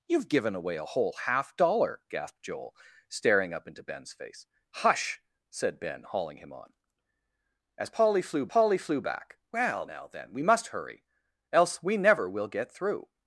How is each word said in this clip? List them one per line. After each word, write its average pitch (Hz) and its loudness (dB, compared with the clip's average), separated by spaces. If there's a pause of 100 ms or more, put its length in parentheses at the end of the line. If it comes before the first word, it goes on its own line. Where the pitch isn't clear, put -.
"You've 320 0
given 113 2
away 87 -2
a 78 -6
whole 101 0 (120)
half 131 -2
dollar," 180 2
gasped - -8
Joel, 69 -10 (320)
staring 98 2
up 80 -10
into - -16
Ben's 69 -12
face. - -16 (240)
"Hush!" - 0 (280)
said 90 -4
Ben, 71 -8
hauling 80 -6
him 71 -18
on, 64 -18 (1040)
as - -6
Polly 214 4
flew 143 -2
Polly 214 4
flew 139 -2
back; - -8 (140)
"well, 147 -2
now, 73 -12
then, 65 -14
we 123 -4
must 214 4
hurry, 65 -10 (460)
else 170 4
we 202 0
never 185 4
will 104 -4
get 107 -4
through." - -4 (180)